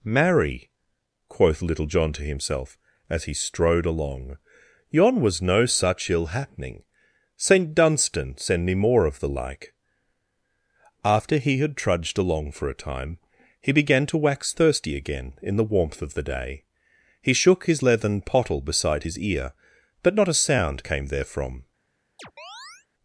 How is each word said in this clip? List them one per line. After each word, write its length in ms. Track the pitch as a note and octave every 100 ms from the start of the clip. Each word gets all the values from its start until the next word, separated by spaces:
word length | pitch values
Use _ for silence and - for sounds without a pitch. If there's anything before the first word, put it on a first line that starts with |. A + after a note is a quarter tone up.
"Marry," 680 | G#2 B2 E3+ E3 D2+ B1 - _ _ _ _ _ _
quoth 320 | - F2+ D#2
Little 240 | F2 D#2+
John 260 | D2+ F2 D#2
to 100 | D2+
himself, 540 | D2 C#2+ - C#2 C2 - _ _ _
as 160 | E2
he 80 | -
strode 520 | - - - E2 E2+
along, 540 | E2+ E2 D2 C2 C2 C2+ _ _ _ _ _
"yon 320 | D3+ G#3+ B3+
was 220 | A2+ E2
no 240 | F#2 G2 B2
such 420 | - F2+ F#2 -
ill 180 | E2+ E2
happening; 560 | G#2+ C#3 - B1+ G1+ _ _ _ _ _ _
Saint 380 | - F#3+ E3
Dunstan 600 | D#3 D#3+ D#3 - - C2+ C2+
send 280 | - F2
me 80 | F2
more 320 | F#2 G#2+ B2
of 140 | D#2+ -
the 100 | D2
like." 460 | C2+ B1+ C2+ - _ _ _ _ _ _ _ _ _ _ _ _ _
After 320 | G#2 G#2+ - D3+
he 220 | C#3+ C3
had 180 | D3+ C#3
trudged 400 | - F2 E2 -
along 340 | F#2 D#2 D2+
for 160 | - C#2+
a 120 | B1+
time 380 | D2+ B1+ C#2 F2 _ _ _ _
he 120 | -
began 360 | C#3+ D3 C3 C#3
to 100 | D#3+
wax 360 | D3 C#3 -
thirsty 420 | - D#3+ C#3 - C#2+
again 360 | C2+ C#2+ C2 -
in 140 | -
the 140 | G2+ A2
warmth 320 | G2+ D#2+ -
of 140 | D2+
the 80 | -
day. 400 | C#2+ B1+ B1+ C#2+ _ _ _ _ _ _
He 120 | -
shook 320 | B2 F3+ F#3
his 180 | - D#3
leathern 400 | C3 A2+ G#2 G2+
pottle 400 | - C3 A#2+ D2+
beside 420 | C2+ - E2+ D2+
his 160 | D#2+ -
ear, 360 | G2+ D#2 C2 _ _ _ _ _
but 120 | F3
not 140 | G#3 F#3+
a 60 |
sound 480 | D3+ - C3 E2 C#2
came 240 | - C#2+ C#2
therefrom. 600 | C#2 C#2 - C2+ B1 - _ _ _ _ _ - - E5 G#5 B5+ - _ _